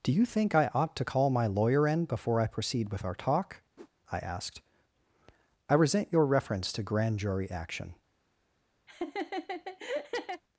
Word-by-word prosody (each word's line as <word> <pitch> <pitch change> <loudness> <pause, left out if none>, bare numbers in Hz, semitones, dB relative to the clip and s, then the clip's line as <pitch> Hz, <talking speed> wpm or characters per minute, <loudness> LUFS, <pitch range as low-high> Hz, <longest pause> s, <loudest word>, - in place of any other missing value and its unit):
"Do - - +2
you 230 - +5
think 215 -6 +1
I 155 -2 +6
ought 160 +5 +1
to 130 - -1
call 135 +2 +2
my 120 -2 +2
lawyer 115 +9 +4
in 165 +3 +1
before 115 -3 0
I 110 - +3
proceed 110 0 -3
with 100 +2 -6
our - - -4
talk?" - - -1 0.5
I - - -4
asked. - - -7 1.1
"I 145 - +2
resent 165 +7 +5
your 160 -3 +6
reference 115 -9 +1
to 115 - -4
Grand 110 +1 0
Jury 95 -2 -3
action. 90 -1 -8
120 Hz, 145 wpm, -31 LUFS, 105-150 Hz, 1.1 s, I